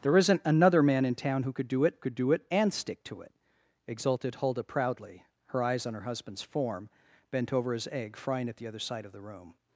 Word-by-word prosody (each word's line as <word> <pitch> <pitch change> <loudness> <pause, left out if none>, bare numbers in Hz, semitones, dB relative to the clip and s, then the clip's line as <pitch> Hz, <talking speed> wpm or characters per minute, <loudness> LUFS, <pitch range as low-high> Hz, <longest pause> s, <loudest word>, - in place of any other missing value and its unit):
"There 140 +6 +5
isn't 190 -2 +6
another 165 +2 +7
man 135 -2 +5
in 125 -1 0
town 135 +1 -1
who 135 +1 -3
could 130 0 -5
do 130 +3 +1
it 165 - +2
could 130 -2 -6
do 130 +3 0
it 160 - +2
and 200 +1 +3
stick - - -5
to - - -12
it!" - - -19 0.5
exulted 125 +2 -2
Huldah 130 -3 -2
proudly, 125 -3 -4 0.2
her 130 -2 -2
eyes 125 0 -1
on 115 - -5
her 105 - -10
husband's 110 -3 -7
form, 115 -9 -4 0.4
bent 130 0 -3
over 125 -1 0
his 115 -1 -4
egg 115 -6 -7
frying 130 -3 -3
at 115 - -10
the 115 - -11
other 110 0 -11
side 110 0 -5
of 100 - -17
the 100 - -16
room. 95 -5 -16
125 Hz, 235 wpm, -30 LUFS, 115-140 Hz, 0.5 s, another